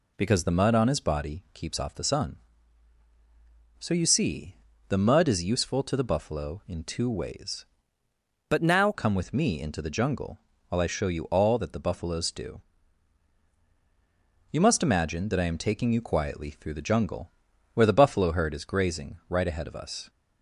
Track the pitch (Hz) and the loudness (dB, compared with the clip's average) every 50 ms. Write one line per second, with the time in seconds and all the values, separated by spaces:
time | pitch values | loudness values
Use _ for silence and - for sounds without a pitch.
0 | _ _ _ - 101 - 110 90 82 87 85 87 98 113 117 113 110 123 143 - | _ _ _ -4 2 2 2 2 4 2 2 4 4 4 4 4 4 2 0 0
1 | _ 82 76 73 73 76 78 92 - _ _ - - 76 - - 67 71 _ - | _ 0 0 0 -2 -6 -8 -10 -14 _ _ -10 -8 -6 -6 -6 -6 -6 _ -6
2 | - - 135 151 117 67 - - _ _ _ _ _ _ _ _ _ _ _ _ | -4 -2 -2 -2 -2 -4 -8 -14 _ _ _ _ _ _ _ _ _ _ _ _
3 | _ _ _ _ _ _ _ - - - - - _ _ _ _ - - 175 175 | _ _ _ _ _ _ _ -20 -20 -20 -20 -20 _ _ _ _ -6 -2 -2 0
4 | 165 160 - - 202 113 76 - - 87 - - _ _ _ _ _ _ 98 95 | 2 2 2 2 2 -2 -2 -4 -10 -14 -20 -20 _ _ _ _ _ _ 0 2
5 | 98 110 135 165 175 139 107 85 85 92 117 - - - - 131 139 - - 131 | 4 6 6 6 4 4 2 0 0 0 0 -2 -2 -2 -2 -2 -2 -2 -2 -2
6 | 131 113 82 76 - - 78 73 73 73 82 101 _ - 90 82 76 - - - | 0 0 -2 -2 -2 -6 -8 -6 -6 -6 -8 -10 _ -10 -10 -8 -8 -8 -4 -2
7 | 120 127 117 87 71 62 - - - - - - - _ _ _ _ _ _ _ | -2 -2 -2 -2 -4 -6 -8 -12 -12 -12 -12 -12 -14 _ _ _ _ _ _ _
8 | _ _ _ _ _ _ _ _ _ _ 156 156 160 160 175 190 202 208 202 - | _ _ _ _ _ _ _ _ _ _ 0 2 2 2 4 4 2 0 0 0
9 | - 110 101 92 85 - - 123 165 131 82 69 69 76 76 - 76 78 76 - | -2 0 0 0 -2 -2 -2 -2 0 0 -2 -2 -6 -6 -8 -6 -8 -6 -2 -2
10 | 117 147 131 - - 50 92 - _ _ _ _ _ _ 90 90 87 85 - - | 0 0 -2 -4 -6 -12 -12 -16 _ _ _ _ _ _ 0 0 0 0 0 -2
11 | 104 95 87 80 - - 87 92 104 107 120 117 101 78 - - - 92 85 - | -2 -2 -2 -2 -2 0 2 4 4 4 4 2 -2 -6 -8 -4 -4 -4 -4 -2
12 | - 87 82 82 82 - - - - - - - _ _ _ _ _ _ _ _ | -4 -4 -4 -2 -4 -6 -6 -8 -12 -10 -12 -16 _ _ _ _ _ _ _ _
13 | _ _ _ _ _ _ _ _ _ _ _ _ _ _ _ _ _ _ _ _ | _ _ _ _ _ _ _ _ _ _ _ _ _ _ _ _ _ _ _ _
14 | _ _ _ _ _ _ _ _ _ _ - 147 185 233 226 - 180 151 101 87 | _ _ _ _ _ _ _ _ _ _ 0 4 4 4 4 4 2 2 2 2
15 | 82 78 85 85 98 107 101 90 90 85 82 82 - 107 107 - 127 120 113 117 | 2 -2 -2 -4 -2 0 0 0 0 0 -2 -2 -2 -2 -2 0 0 0 0 0
16 | 113 - - 80 76 71 - - 76 73 - _ - 78 73 78 78 - 107 113 | 0 0 -2 0 0 -2 -6 -8 -10 -12 -12 _ -10 -8 -8 -8 -2 0 0 0
17 | 110 82 - 55 - - _ _ _ _ _ _ _ _ _ 117 113 107 101 113 | 0 -2 -4 -10 -12 -16 _ _ _ _ _ _ _ _ _ 4 4 6 8 8
18 | 143 - - 101 95 85 80 90 80 76 73 - - - - 95 95 90 85 - | 6 8 6 2 2 2 2 0 -2 -2 -4 -8 -8 -4 -2 0 0 0 -2 -6
19 | 73 - - - _ _ 92 90 90 90 76 82 76 - - - - - - - | -10 -14 -16 -18 _ _ -2 0 0 0 -4 -6 -8 -8 -10 -12 -12 -12 -14 -14
20 | - - _ _ _ _ _ _ | -14 -16 _ _ _ _ _ _